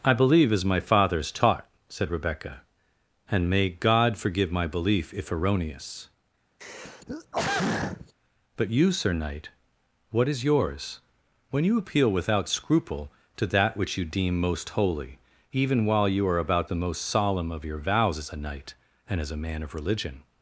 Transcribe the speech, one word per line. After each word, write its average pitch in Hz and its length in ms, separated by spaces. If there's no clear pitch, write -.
"I 135 100
believe 131 380
as 98 140
my 95 140
fathers 90 520
taught," - 380
said 82 240
Rebecca; 80 520
"and 90 220
may 98 180
God 113 480
forgive 92 320
my 87 160
belief 87 480
if - 160
erroneous! 85 800
But 101 140
you, 156 220
Sir 104 200
Knight, 76 380
what 120 160
is 127 160
yours, 104 560
when 143 140
you 220 160
appeal 139 320
without 95 360
scruple 78 640
to 107 100
that 101 280
which - 220
you 90 80
deem 90 340
most 87 380
holy, 76 400
even 131 340
while 104 220
you 98 200
are 85 100
about 85 300
the - 80
most 87 300
solemn 95 480
of 76 140
your 78 120
vows 95 400
as 76 160
a 76 40
knight, 73 360
and 90 120
as 73 100
a 76 80
man 80 240
of 78 140
religion?" 76 480